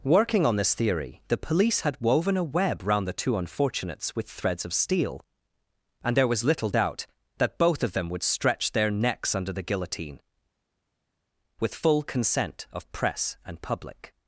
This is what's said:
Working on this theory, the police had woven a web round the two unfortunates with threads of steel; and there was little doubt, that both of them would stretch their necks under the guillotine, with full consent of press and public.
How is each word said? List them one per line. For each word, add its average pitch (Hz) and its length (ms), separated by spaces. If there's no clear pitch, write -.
Working 180 440
on 113 80
this 101 180
theory, 82 540
the 117 100
police 196 440
had 143 200
woven 160 340
a 185 80
web 147 400
round 101 240
the 90 60
two 117 240
unfortunates 90 800
with 113 120
threads - 380
of 87 80
steel; 113 480
and 117 140
there 135 100
was 117 160
little 117 280
doubt, 98 360
that 123 200
both 170 240
of 110 80
them 87 180
would 87 140
stretch - 480
their 110 200
necks 107 440
under 95 160
the 90 160
guillotine, 85 540
with - 220
full 151 240
consent - 680
of - 220
press - 420
and 87 160
public. - 520